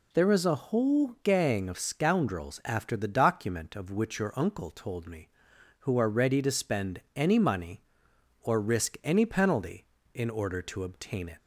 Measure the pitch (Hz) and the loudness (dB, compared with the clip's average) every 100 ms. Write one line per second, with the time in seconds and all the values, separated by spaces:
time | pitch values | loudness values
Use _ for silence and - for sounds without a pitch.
0 | _ 165 185 202 175 143 - 220 269 294 | _ 2 4 4 2 -2 0 0 2 2
1 | 269 - - 190 156 107 92 90 - - | 0 -2 2 4 4 0 -2 -6 -8 -2
2 | 151 185 123 90 73 - - 113 - 110 | 0 2 0 -2 -8 -10 -4 -4 -2 -4
3 | 101 101 156 - 104 87 82 104 92 98 | -2 4 4 2 -6 -6 -8 -12 -8 -4
4 | 113 - 107 123 180 - 87 - 104 90 | -4 -4 -6 -2 -2 -2 -12 -10 -8 -8
5 | 82 82 - _ _ _ - _ 135 123 | -10 -16 -18 _ _ _ -20 _ -2 2
6 | 110 107 131 135 139 131 - 104 95 90 | 2 2 2 2 0 -2 -4 -4 -4 -8
7 | _ - 160 226 170 95 85 90 _ _ | _ -2 4 4 4 0 -4 -14 _ _
8 | _ _ _ _ - 113 104 117 - - | _ _ _ _ 0 0 2 0 0 -4
9 | 139 185 226 - 196 131 87 92 _ _ | 0 2 2 2 2 2 -2 -14 _ _
10 | _ - 117 110 98 90 - - 92 92 | _ -6 -4 -2 -2 -4 -6 -8 -8 -10
11 | - 101 85 - | -8 -8 -8 -12